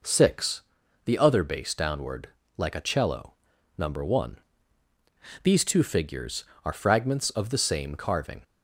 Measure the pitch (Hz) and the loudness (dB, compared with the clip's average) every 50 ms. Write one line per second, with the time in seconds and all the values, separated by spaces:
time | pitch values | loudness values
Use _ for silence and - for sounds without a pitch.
0 | - - - - 147 90 - - - - - - _ _ _ _ _ _ _ _ | -4 -2 4 6 6 4 4 -2 -6 -6 -6 -8 _ _ _ _ _ _ _ _
1 | _ - 120 - 143 151 127 101 82 73 73 - 62 - - - 80 76 76 71 | _ -2 2 6 6 6 6 4 0 0 -4 -6 -6 -8 -4 -2 -2 -2 -2 -4
2 | 69 67 65 64 - - _ _ _ _ _ - 90 80 - 78 - - - 143 | -6 -8 -8 -10 -12 -18 _ _ _ _ _ -4 -4 -4 -4 -6 -6 -2 0 2
3 | 120 87 65 58 - - _ _ _ _ _ _ _ _ _ - 82 76 71 71 | 2 0 -2 -4 -10 -18 _ _ _ _ _ _ _ _ _ -4 -4 -4 -2 -4
4 | 71 82 117 127 69 57 - - _ _ _ _ _ _ _ _ _ _ _ _ | -2 0 0 0 -2 -4 -10 -16 _ _ _ _ _ _ _ _ _ _ _ _
5 | _ _ _ _ - - - - - 185 196 175 - - - 185 147 - - 92 | _ _ _ _ -20 -20 -20 0 2 4 4 4 2 4 2 2 2 4 0 -2
6 | 78 73 71 65 62 - - - - _ - - _ 82 - - - 101 107 117 | -2 -2 -8 -10 -8 -8 -10 -10 -12 _ -20 -8 _ -8 -8 0 4 4 4 4
7 | 120 131 135 139 - - - 110 101 113 139 - - - 85 73 69 71 76 - | 4 0 -2 -2 -2 -4 -2 -4 -4 -2 -2 -2 0 0 0 -2 -2 -6 -8 -8
8 | - - 95 78 69 - - 55 - _ _ _ | -4 -2 -2 -2 -2 -6 -12 -14 -18 _ _ _